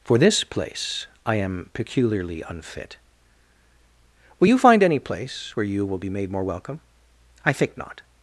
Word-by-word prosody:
For 120 - +4
this 210 - +6
place 420 -3 -5 0.2
I 115 - +1
am 95 -4 -5
peculiarly 105 -9 -2
unfit." 80 -3 -13 1.4
"Will 180 - +7
you 240 +7 +7
find 245 -5 +8
any 160 -7 +5
place 130 +1 -9
where 105 - -2
you 100 0 -2
will 95 -2 -6
be 100 - -8
made 100 -1 -6
more 95 -1 -4
welcome?" 95 - -8 0.7
"I - - +5
think - - -2
not." - - -13
110 Hz, 160 wpm, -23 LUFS, -, 1.4 s, find